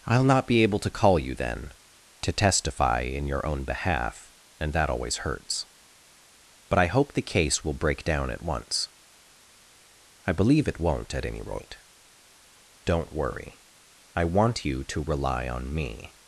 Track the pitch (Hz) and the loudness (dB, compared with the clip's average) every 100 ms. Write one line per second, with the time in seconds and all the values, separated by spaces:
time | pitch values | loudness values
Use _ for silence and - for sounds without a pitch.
0 | - 123 135 131 - 117 110 101 101 - | 2 4 6 4 4 4 6 4 -2 4
1 | 104 87 65 64 62 57 - - - - | 6 6 2 -4 -4 -4 -8 -14 -20 -20
2 | - - - - 101 - 80 - 65 60 | -20 -6 -4 4 4 4 -2 0 2 2
3 | 64 67 71 69 - 71 65 64 92 71 | -2 -4 -2 -2 -2 -4 -4 -4 -2 0
4 | 57 - - - - - 78 80 73 60 | -2 -8 -20 -20 -20 -6 -2 0 0 -2
5 | 60 - - 58 - - - - - - | -4 -4 -4 -6 -6 -8 -8 -20 -20 -20
6 | - - - - - - - 92 87 127 | -20 -20 -20 -20 -20 -20 -2 2 4 2
7 | 143 - - 104 76 - 80 67 76 71 | 0 -2 -2 0 2 0 -4 -2 -2 0
8 | - 73 65 55 85 64 - - - - | -2 -2 -2 -6 -6 -6 -4 -6 -6 -12
9 | - - - - - - - - - - | -20 -20 -20 -20 -20 -20 -20 -20 -20 -20
10 | - - - 85 107 151 104 - 82 65 | -20 -8 -4 0 4 4 2 -2 -2 -2
11 | 53 67 60 55 50 50 - - - - | -4 -8 -6 -8 -8 -10 -12 -20 -20 -20
12 | - - - - - - - - - 85 | -20 -20 -20 -20 -20 -20 -20 -6 0 0
13 | - 78 67 - - - - _ _ _ | 0 -4 -4 -4 -12 -18 -20 _ _ _
14 | - 87 85 92 113 117 76 65 67 - | -8 -2 2 4 2 2 -4 -4 -4 -6
15 | 76 73 67 64 62 62 65 78 65 50 | -2 -2 0 -2 -4 -6 -4 -4 -6 -10
16 | - - | -18 -20